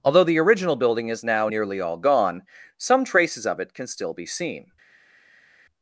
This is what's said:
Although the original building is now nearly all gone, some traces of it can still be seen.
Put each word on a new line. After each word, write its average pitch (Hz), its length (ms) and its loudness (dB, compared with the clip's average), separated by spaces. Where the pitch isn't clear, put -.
Although 156 200 6
the 165 160 2
original 180 360 2
building 117 340 0
is 113 140 -6
now 110 260 0
nearly 107 360 -2
all 85 180 -4
gone, 95 460 2
some 262 280 2
traces 160 420 0
of 87 120 -4
it 90 140 -8
can - 140 -12
still 85 260 -8
be 87 120 -12
seen. 131 460 -10